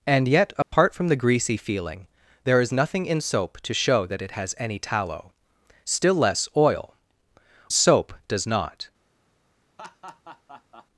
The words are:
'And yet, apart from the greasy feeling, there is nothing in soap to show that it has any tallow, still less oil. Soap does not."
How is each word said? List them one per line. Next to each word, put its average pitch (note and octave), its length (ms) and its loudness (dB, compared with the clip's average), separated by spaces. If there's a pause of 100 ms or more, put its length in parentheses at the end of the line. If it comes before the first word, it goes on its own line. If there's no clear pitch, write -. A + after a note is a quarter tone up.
'And C3+ 200 2
yet, D#3+ 300 2
apart D#3+ 380 2
from F3 140 -2
the D#3 60 4
greasy A#2+ 420 0
feeling, F#2 500 -8 (380)
there B2+ 160 4
is A#2+ 100 -2
nothing D#3+ 340 -2
in D#3+ 140 -2
soap G#2 400 -4
to - 140 -8
show A2 340 0
that F#2+ 140 -8
it F#2+ 100 -10
has F#2+ 260 -8
any G#2+ 220 -8
tallow, F2 540 -6 (500)
still - 320 0
less A#2 400 2
oil. D3+ 400 2 (760)
Soap - 440 4 (140)
does G2+ 180 -4
not." A2 420 -4 (2000)